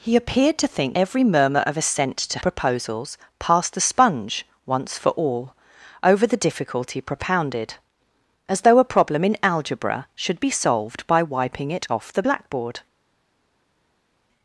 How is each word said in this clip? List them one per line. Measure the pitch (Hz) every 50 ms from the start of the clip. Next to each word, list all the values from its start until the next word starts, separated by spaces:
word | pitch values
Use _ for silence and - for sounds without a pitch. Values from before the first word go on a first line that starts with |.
| -
He | 233 233
appeared | 233 240 - - 247 269 302 320
to | - -
think | 269 - - 143 131 -
every | 180 185 - - 262 262
murmur | 226 170 147 139 135 139 143 -
of | - 143
assent | 160 - - - - 139 135 -
to | - - - -
proposals | - - 185 - - - 135 123 123 - - 110 110 131 - - _ - _ _ _
passed | - - 170 175 170 - -
the | 185
sponge, | - - - - 254 233 160 120 98 113 - - - _ _ _ _
once | 131 131 131 135 - -
for | - - -
all, | - - 165 143 123 120 127 135 _ _ _ _ _ - - - - - -
over | 180 196 196 226
the | 214 247
difficulty | 214 - 165 - - 143 - - 123 123 - - 135
propounded: | - - 147 - - - 185 180 156 139 127 117 110 - - - _ _ _ _ _ _ _ _ _ _ _ _ _ -
as | 190 -
though | - 233 240 247
a | 247
problem | - - 202 165 - 151 147 175
in | 202 220 -
algebra | - 190 175 160 139 - 135 - - 104 107 113 135 _ _
should | - - - 175 -
be | - 277
solved | - - - 165 123 110 107 113 - - -
by | - 165 165 170
wiping | 151 135 127 127 123 - - 143 143
it | 165 - - -
off | 123 110 - -
the | - 202
blackboard. | 190 262 277 - - _ - 127 117 117 120 - _ _ _ _ _ _ _ _ _ _ _ _ _ _ _ _ _ _ _ _ _ _ _ _ _ _ _ _ _ _ _ _